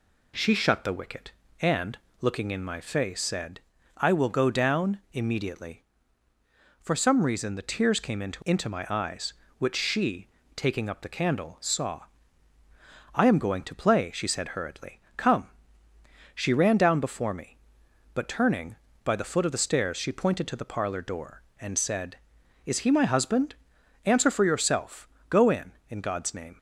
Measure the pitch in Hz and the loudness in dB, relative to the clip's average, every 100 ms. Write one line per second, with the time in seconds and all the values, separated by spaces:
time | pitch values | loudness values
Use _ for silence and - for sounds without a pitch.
0 | _ _ _ - - 214 - 110 - 92 | _ _ _ -2 0 2 2 2 -2 -6
1 | - - - _ _ _ 170 113 90 - | -8 -14 -16 _ _ _ 0 0 -4 -10
2 | _ _ 123 - 104 98 92 85 - 151 | _ _ -2 0 -4 -4 -6 -8 -4 -2
3 | 110 90 - 92 82 90 _ _ _ - | -2 -4 -6 -6 -8 -14 _ _ _ -2
4 | 151 180 127 135 131 120 127 147 190 196 | 2 4 2 4 2 4 2 2 0 -4
5 | _ 135 113 113 98 87 85 - _ _ | _ -4 -2 -2 -4 -8 -14 -16 _ _
6 | _ _ _ _ _ _ _ _ - 156 | _ _ _ _ _ _ _ _ -4 2
7 | 254 269 151 110 107 98 - - 226 208 | 4 4 4 0 -4 -6 -8 0 2 2
8 | - 104 98 - - 185 - 92 - 107 | -2 -4 -6 -6 0 0 0 -6 -2 -2
9 | 90 92 - - _ _ 127 - - 214 | -2 -6 -10 -12 _ _ -2 -2 -2 0
10 | 156 90 - _ _ - 135 120 104 98 | -2 -4 -14 _ _ -2 -2 0 -6 -6
11 | - - 175 123 80 95 - - 120 80 | -10 -4 -2 -2 -6 -10 -4 -2 -4 -6
12 | - _ _ _ _ _ _ - - - | -14 _ _ _ _ _ _ -20 -20 -20
13 | - - 226 175 101 92 78 - 190 220 | -6 2 4 4 2 -2 -6 0 4 4
14 | 87 - - - 87 - 80 - - - | 2 -6 -4 -4 -6 -6 -8 -12 -18 -18
15 | _ - 247 170 - - _ _ _ _ | _ -2 2 2 0 -20 _ _ _ _
16 | - - - - - 123 190 214 175 160 | -20 -20 -20 -4 0 4 4 6 6 4
17 | 131 - 113 90 - _ _ _ _ _ | 0 -2 -4 -4 -12 _ _ _ _ _
18 | _ - - - 247 113 82 113 _ _ | _ -6 -6 0 0 0 -4 -14 _ _
19 | - 107 - 175 175 131 - 147 95 85 | -2 -2 0 0 0 -2 0 2 2 -2
20 | - - 185 185 160 123 - - 104 95 | -6 -2 0 0 -4 -8 -6 -4 -2 -4
21 | 90 87 76 - _ _ 101 95 - 101 | -6 -8 -8 -16 _ _ -6 -4 -2 -4
22 | 90 - _ _ _ _ - 131 240 302 | -6 -14 _ _ _ _ -6 -2 2 4
23 | 208 131 - 240 285 - _ _ _ _ | 4 2 2 0 0 -6 _ _ _ _
24 | - 247 277 - 190 151 - 120 - - | 2 4 4 4 2 2 2 0 -2 -18
25 | - _ _ 185 233 117 90 - _ 107 | -20 _ _ 4 6 4 -4 -20 _ -6
26 | 98 90 - 95 85 90 | -4 -4 -6 -10 -14 -18